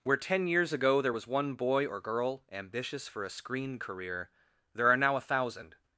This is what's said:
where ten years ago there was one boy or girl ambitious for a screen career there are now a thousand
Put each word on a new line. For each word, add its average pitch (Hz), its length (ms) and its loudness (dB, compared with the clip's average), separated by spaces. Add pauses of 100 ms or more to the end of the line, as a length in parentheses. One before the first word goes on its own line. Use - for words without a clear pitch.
where 135 140 4
ten 190 300 0
years 170 260 2
ago 135 260 4
there 135 140 2
was 113 160 -6
one 139 280 -2
boy 131 300 2
or 101 140 -6
girl 120 440 -4 (100)
ambitious 113 560 -8
for 104 160 -6
a 92 40 -8
screen 131 500 -6
career 92 500 -8 (440)
there 117 140 2
are 123 100 8
now 139 200 2
a 127 40 0
thousand 123 540 -4 (220)